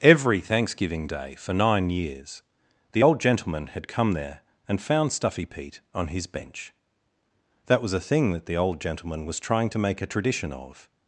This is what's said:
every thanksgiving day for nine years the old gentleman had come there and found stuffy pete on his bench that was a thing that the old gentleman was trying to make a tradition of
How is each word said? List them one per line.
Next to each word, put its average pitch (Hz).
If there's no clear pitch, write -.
every 139
thanksgiving 90
day 69
for -
nine 98
years 73
the 110
old 143
gentleman 87
had -
come 110
there 73
and 101
found 151
stuffy -
pete 71
on 90
his 85
bench -
that 123
was 110
a 92
thing 139
that 85
the 85
old 87
gentleman 80
was 82
trying 113
to 110
make 98
a 98
tradition 104
of 65